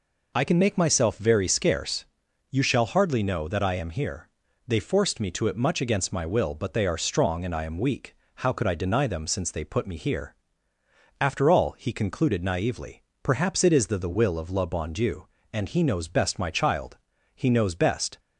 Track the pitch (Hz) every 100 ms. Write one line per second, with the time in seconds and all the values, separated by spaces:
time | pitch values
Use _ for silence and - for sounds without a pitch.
0 | _ _ _ 120 139 175 196 - 165 -
1 | 113 - 104 113 90 - 175 80 - -
2 | - _ _ _ _ 131 131 123 117 180
3 | 196 127 98 87 78 101 98 92 85 85
4 | 117 69 - _ _ _ - 113 - 190
5 | 190 - 101 - 110 101 135 175 120 104
6 | - 92 82 113 82 78 98 117 95 80
7 | - - 120 82 90 82 80 82 131 117
8 | - _ _ - 131 - 101 87 92 117
9 | 135 82 78 - 87 82 76 131 95 101
10 | 147 87 71 _ _ _ _ _ _ _
11 | _ _ 139 - 139 170 76 - - -
12 | 101 - 160 92 92 90 113 110 71 -
13 | _ _ - 123 180 - 180 151 107 95
14 | 87 90 110 82 82 95 87 87 80 82
15 | 113 82 - _ _ 110 98 170 160 90
16 | 82 135 - - 87 - 151 80 65 -
17 | _ _ _ _ 131 120 104 85 147 -
18 | - - _